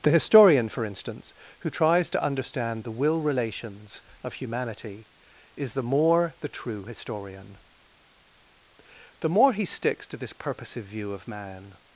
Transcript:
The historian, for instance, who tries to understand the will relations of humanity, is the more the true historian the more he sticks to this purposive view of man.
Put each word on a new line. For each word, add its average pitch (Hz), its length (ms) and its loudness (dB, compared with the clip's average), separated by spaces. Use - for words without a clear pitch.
The 151 80 6
historian, 160 580 8
for 120 140 -4
instance, 110 500 -8
who 165 100 -4
tries 165 420 2
to - 120 0
understand 123 600 -2
the 117 80 -6
will 147 300 0
relations 113 800 -4
of 127 100 -6
humanity, 113 760 -8
is 139 180 -6
the 135 100 -2
more 160 580 4
the 147 60 -6
true 107 380 -6
historian 101 720 -10
the 160 80 0
more 220 240 6
he 190 120 -2
sticks - 420 -2
to 135 100 -10
this 117 160 -8
purposive - 520 -6
view 101 280 -6
of 95 140 -10
man. 98 480 -12